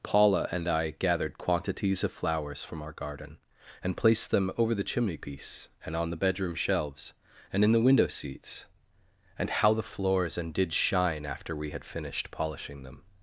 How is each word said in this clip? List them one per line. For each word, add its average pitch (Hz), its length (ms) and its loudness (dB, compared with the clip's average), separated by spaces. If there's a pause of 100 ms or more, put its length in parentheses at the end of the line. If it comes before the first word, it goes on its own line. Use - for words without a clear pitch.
Paula 101 480 4
and 85 160 -2
I 82 240 0
gathered 82 460 0
quantities 92 640 0
of 101 80 0
flowers 78 520 -4
from 80 180 -10
our 76 120 -8
garden 73 440 -8 (460)
and 92 140 -2
placed - 340 4
them 98 260 2
over 117 160 2
the 101 100 0
chimney 101 340 -2
piece, - 500 -6 (180)
and 80 100 -4
on 82 140 0
the 85 80 -4
bedroom 92 380 0
shelves 82 580 -2 (400)
and 101 100 4
in 107 80 6
the 113 100 4
window 120 260 6
seats - 580 -4 (720)
and - 120 0
how 110 240 4
the 110 100 0
floors 95 540 0
and 82 160 -4
did 92 180 2
shine 85 540 2
after 73 300 -6
we 76 160 -4
had 73 160 -6
finished - 460 -6
polishing 78 520 -4
them! 65 200 -12 (200)